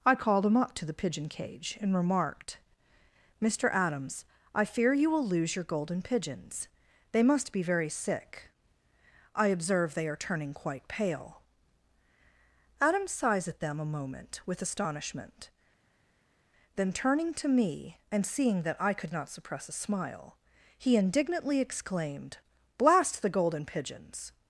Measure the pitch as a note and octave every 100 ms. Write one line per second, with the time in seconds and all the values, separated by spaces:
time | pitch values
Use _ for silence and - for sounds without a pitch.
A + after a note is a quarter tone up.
0 | B3 B3+ A3+ G3 G3+ A#3 - - D#3 D#3
1 | F#3 D3+ D3+ - - - E3+ - G3+ F#3
2 | F3 F#3 D#3+ - - - _ _ _ _
3 | _ _ _ _ A3 - B3 G3 F3+ C#3+
4 | C3 - - _ _ - G#3 - A#3+ C#4
5 | D#4+ D#4 A#3 F3 E3 G3 E3 D#3 D3 F3
6 | - B3 D#3+ A#2 - - - _ _ _
7 | _ A3+ A#3+ D4 - G3 F3 F3 D#3 -
8 | - D#3+ - - - _ _ _ _ _
9 | _ - _ - G#3 F#3 E3 F#3 E3+ E3
10 | D#3+ D3+ - E3 D3 - D#3+ C3+ - -
11 | G3+ C#3 - - _ _ _ _ _ _
12 | _ _ _ _ _ _ _ _ C#4+ G4
13 | G4 - B3+ G3+ E3+ - D#3 D3 D3+ D3+
14 | C3+ C3 - - - F3+ F3+ - E3 D3
15 | - C#3 - _ - _ _ _ _ _
16 | _ _ _ _ _ _ _ - F#3+ F3+
17 | C4 C#4+ E4 D4+ D4 B3+ G3+ D3 F3+ -
18 | _ G#3 F#3+ - B3+ F#3+ E3 D3+ G3 F#3+
19 | E3 D#3+ C3+ - - C#3 - - - G3+
20 | D3 - C2+ _ _ _ _ _ C4 A#3
21 | F#3 C4+ D4 F4 C4+ C#4 B3+ - - F#3
22 | D3+ C#3+ C3+ - _ _ _ - C#4 F#4
23 | E4 - G3+ F#3 E3+ D#3 D#3 E3 C3 -
24 | D2+ - - _